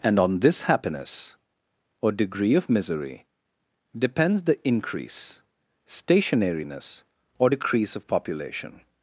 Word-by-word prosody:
And 110 -3 +4
on 90 -1 +4
this - - +4
happiness, 70 -4 -1 0.6
or 110 - +3
degree 100 -1 +1
of 180 - +1
misery, 75 -10 -2 0.7
depends 160 - +2
the 155 -3 +3
increase, 115 -5 -3 0.4
stationariness, 90 - +1 0.3
or 125 0 +5
decrease 120 -5 0
of - - -10
population. 75 -1 -5
105 Hz, 105 wpm, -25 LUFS, 90-130 Hz, 0.7 s, or